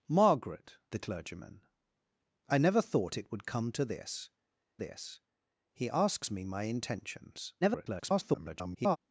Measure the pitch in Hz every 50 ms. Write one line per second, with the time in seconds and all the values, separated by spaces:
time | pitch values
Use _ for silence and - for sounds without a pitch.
0 | _ - 151 185 214 208 165 123 - 92 80 - _ - - _ _ _ - 107
1 | - - 98 85 80 - 87 90 - - 98 98 _ _ _ _ _ _ _ _
2 | _ _ _ _ _ _ _ _ _ - 143 139 147 180 196 233 - - - 127
3 | 95 85 - - 101 _ - 101 - - - 120 117 120 113 - 143 113 95 -
4 | - - - - - - _ _ _ _ _ _ _ _ _ - 101 - - -
5 | - - - - _ _ _ _ _ _ _ _ _ _ _ - 127 117 120 156
6 | 196 202 - - - - 104 95 95 95 95 98 107 110 117 123 - - 117 95
7 | - - - - - - _ - - - _ _ - 202 233 - - - 101 90
8 | - - 190 196 - - 151 - 80 82 78 - 92 90 92 - 120 196 175 -
9 | _ _